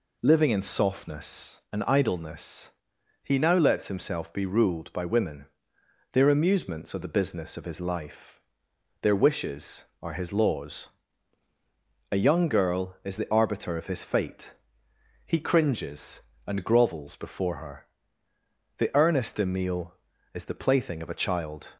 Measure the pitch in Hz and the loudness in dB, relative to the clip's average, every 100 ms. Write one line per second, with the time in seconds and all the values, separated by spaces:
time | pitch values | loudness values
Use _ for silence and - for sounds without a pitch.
0 | _ _ 127 156 151 101 92 - 101 95 | _ _ 4 4 4 2 2 2 0 0
1 | - 76 - - - - _ 104 107 139 | -10 -6 -2 0 -2 -6 _ -4 0 2
2 | 120 90 80 80 - - - _ _ _ | 2 -2 -6 -6 -4 -4 -6 _ _ _
3 | _ _ - 135 156 185 143 95 - 92 | _ _ -2 0 2 4 4 2 -2 -2
4 | - 85 82 - 95 104 104 82 78 90 | -2 -4 -4 -4 0 4 2 2 -6 -6
5 | 87 117 90 73 69 _ _ _ _ _ | 0 0 0 -8 -16 _ _ _ _ _
6 | _ 131 139 147 170 196 - 80 73 92 | _ 4 4 4 4 2 -2 -8 -6 -6
7 | 80 101 92 87 80 - 82 80 87 87 | 0 0 0 -2 -6 -6 -6 -4 -2 -4
8 | 76 - - - _ _ _ _ _ _ | -6 -16 -20 -20 _ _ _ _ _ _
9 | 107 98 139 147 80 71 - - - _ | 0 4 4 2 -6 -2 -2 -2 -8 _
10 | 82 80 90 101 107 73 73 - - _ | -8 -4 -2 2 0 0 -6 -8 -8 _
11 | _ _ _ _ _ _ _ _ _ _ | _ _ _ _ _ _ _ _ _ _
12 | _ 101 117 175 170 110 92 90 92 - | _ 2 4 4 2 2 2 0 -4 -8
13 | 101 101 - 110 110 98 - 82 - 90 | -8 -6 0 2 2 -2 -4 -4 -4 -6
14 | - 113 76 - - - _ _ _ _ | -2 -2 -2 -10 -18 -18 _ _ _ _
15 | _ _ - 165 - 165 151 120 76 73 | _ _ -4 -4 2 4 4 0 -4 -4
16 | - - _ _ - 101 90 120 117 80 | -4 -4 _ _ -6 -4 2 4 4 0
17 | 71 - 85 - 90 76 76 73 _ _ | -12 -12 -12 -4 -4 -2 -10 -12 _ _
18 | _ _ _ _ _ _ _ _ 120 143 | _ _ _ _ _ _ _ _ 2 4
19 | 165 151 117 - 95 92 92 90 87 _ | 4 2 0 0 -2 0 -2 -2 -6 _
20 | _ _ _ 87 - - - 135 - 82 | _ _ _ -10 -8 -2 0 0 0 -8
21 | 82 85 - 90 78 76 - | -6 -4 -2 -2 -2 -10 -14